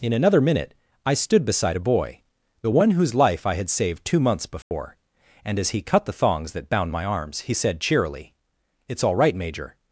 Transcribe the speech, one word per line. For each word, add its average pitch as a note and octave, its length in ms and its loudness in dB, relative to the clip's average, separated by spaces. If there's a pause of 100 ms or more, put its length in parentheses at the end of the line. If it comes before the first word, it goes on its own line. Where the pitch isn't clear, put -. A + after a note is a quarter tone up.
"In A#2 120 0
another D#3+ 280 4
minute C3 320 0 (320)
I C#3 80 0
stood E3 320 2
beside F#2+ 320 0
a F2+ 100 -4
boy, F#2+ 360 0 (400)
the A2+ 80 0
one F3+ 240 4
whose E3+ 240 2
life G#2 320 2
I F2+ 80 0
had F#2 120 -4
saved F2 360 -2
two E3+ 160 0
months A#2+ 260 0
before, - 500 -10 (480)
and G#2 140 -4
as F#2+ 120 -2
he G#2+ 120 -4
cut - 240 0
the G#2 60 -6
thongs D#2+ 400 0
that D2 180 -10
bound F2+ 220 0
my E2+ 120 -4
arms E2+ 460 -6
he B2 40 -2
said F2 260 -2
cheerily: D#2+ 560 -2 (520)
"'It's B2 140 -6
all F#2+ 140 2
right, C3+ 180 4
Major. D#2+ 400 -8 (180)